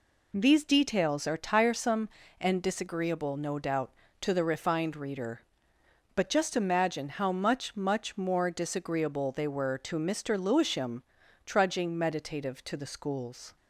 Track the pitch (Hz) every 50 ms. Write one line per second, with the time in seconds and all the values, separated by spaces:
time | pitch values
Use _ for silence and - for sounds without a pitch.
0 | _ _ _ _ _ _ - 196 196 269 302 302 294 - 285 285 285 - - 202
1 | 165 151 147 147 - 147 160 160 - - - 214 226 240 226 - - 240 220 220
2 | 220 208 - - - - _ _ - 185 185 185 175 185 - - 180 180 175 165
3 | 165 170 165 160 151 143 139 143 147 147 147 147 143 139 135 135 127 - _ _
4 | _ _ _ _ - 208 185 180 165 165 156 - - 180 165 165 165 160 151 147
5 | 143 139 139 135 120 117 117 - _ _ _ _ _ _ _ _ _ _ _ _
6 | _ _ _ - 185 - - 302 311 - - 254 202 185 180 180 185 185 - 151
7 | 135 143 - - 202 190 185 185 196 214 254 254 - - - 208 190 190 208 220
8 | - - - - 185 185 185 180 180 180 170 - 175 165 - 190 175 - 165 160
9 | 156 151 143 143 139 135 131 - 151 147 139 139 135 135 131 135 - - 180 160
10 | 156 175 214 - - - 220 190 180 190 247 320 320 - - 156 131 120 117 127
11 | _ _ _ _ _ - - _ _ - - 220 190 185 - 185 175 170 170 165
12 | 165 160 156 151 - - 160 147 139 135 123 - _ - - 143 143 - - -
13 | - 147 139 135 123 120 127 - - - - _ _